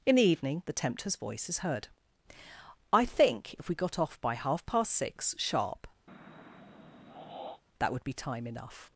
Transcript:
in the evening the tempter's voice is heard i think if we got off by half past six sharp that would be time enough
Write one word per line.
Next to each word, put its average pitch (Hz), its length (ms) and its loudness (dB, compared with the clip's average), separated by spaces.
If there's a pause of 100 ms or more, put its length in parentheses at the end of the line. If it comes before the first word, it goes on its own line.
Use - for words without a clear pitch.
in 262 120 6
the 240 140 8
evening 156 360 0
the 220 80 -6
tempter's - 420 -4
voice - 320 -8
is 170 120 -6
heard 143 280 -4 (1040)
i 233 140 6
think 233 540 4
if - 100 -8
we 175 60 0
got 180 240 -4
off 160 200 -2
by 117 140 0
half 135 320 -2
past 226 280 0
six - 440 -4
sharp - 480 -2 (2000)
that 120 120 0
would 127 120 -8
be 135 100 -6
time 117 320 -8
enough 117 380 -14 (100)